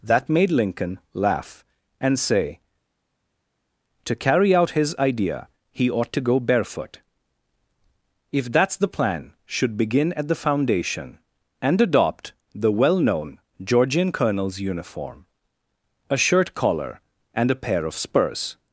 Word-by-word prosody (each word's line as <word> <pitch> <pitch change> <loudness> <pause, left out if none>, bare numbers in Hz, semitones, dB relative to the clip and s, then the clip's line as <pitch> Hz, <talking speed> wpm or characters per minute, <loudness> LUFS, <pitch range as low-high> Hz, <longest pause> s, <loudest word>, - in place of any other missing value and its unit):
That 115 +5 +2
made 175 +4 +4
Lincoln 95 - -1
laugh, - - -2 0.4
and 135 0 +1
say: - - 0 1.5
"To - - -2
carry 185 +7 +4
out 175 -1 +4
his 155 +1 0
idea, 125 -9 -1 0.2
he 125 - +1
ought 120 -1 -2
to 145 - -1
go 125 +1 +2
barefoot. 120 -3 -2 1.3
If 135 -4 -2
that's 190 +8 +3
the 200 +1 0
plan, - - -3
should 115 -5 -2
begin 135 +10 +1
at 150 0 -5
the 165 - +1
foundation, 140 - -1 0.4
and - - +2
adopt - - +2 0.2
the 110 +1 +1
well 135 - +3
known 75 - -1 0.2
Georgian 130 - +2
colonel's 100 - -1
uniform 95 -4 -8 0.8
a 140 - +1
shirt 180 +7 +4
collar - - -2 0.3
and 120 +3 +1
a 130 - +2
pair 95 -11 -2
of 80 - -6
spurs!" - - -1
130 Hz, 130 wpm, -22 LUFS, 110-155 Hz, 1.5 s, made